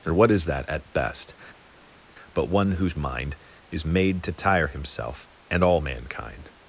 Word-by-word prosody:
Or 80 - 0
what 110 +5 +7
is 100 -6 +4
that 70 -5 -3
at - - -6
best, - - -1 1.0
but - - -1
one 100 +1 +3
whose 90 -2 -1
mind 70 -1 -5 0.3
Is 80 - 0
made 95 +2 +2
to - - -2
tire 95 -5 +3
himself 65 -2 -2 0.2
and 90 +1 +2
all 90 -2 +5
mankind? 65 -4 -9
85 Hz, 160 wpm, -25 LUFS, 70-95 Hz, 1.0 s, what